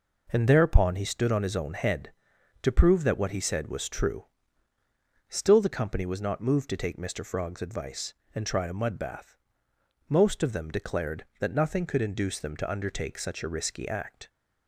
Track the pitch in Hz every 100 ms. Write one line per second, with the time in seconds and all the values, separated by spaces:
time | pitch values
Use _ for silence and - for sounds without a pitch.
0 | _ _ - 120 117 147 160 - 92 95
1 | 98 - 117 107 98 98 73 - 113 82
2 | - _ _ _ _ _ - - 170 185
3 | 139 90 98 98 - 82 76 67 - -
4 | 110 - - _ _ _ _ _ _ _
5 | _ _ _ - - 220 196 - 107 -
6 | 90 95 101 95 117 143 - 90 90 -
7 | 87 - - 92 87 87 90 90 69 -
8 | - _ _ 113 107 98 87 92 117 85
9 | 65 - - _ _ _ _ _ _ _
10 | _ 156 208 - 139 107 78 95 - 87
11 | 78 78 - _ 104 120 156 185 175 139
12 | 107 101 98 - 76 76 - 101 98 -
13 | 80 - - - 82 80 - - - 104
14 | - _ - _ _ _